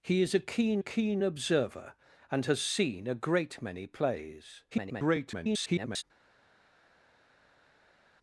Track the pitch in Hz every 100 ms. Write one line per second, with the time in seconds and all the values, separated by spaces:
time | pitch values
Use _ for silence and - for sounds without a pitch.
0 | - 180 180 190 - - 226 208 - -
1 | 214 202 196 151 - 160 110 - - -
2 | _ - - 139 131 139 - - 170 90
3 | 110 123 156 175 156 - 107 90 98 -
4 | 147 90 78 78 - - _ - - 120
5 | 147 160 135 95 104 214 - 110 113 95
6 | - _ _ _ _ _ _ _ _ _
7 | _ _ _ _ _ _ _ _ _ _
8 | _ _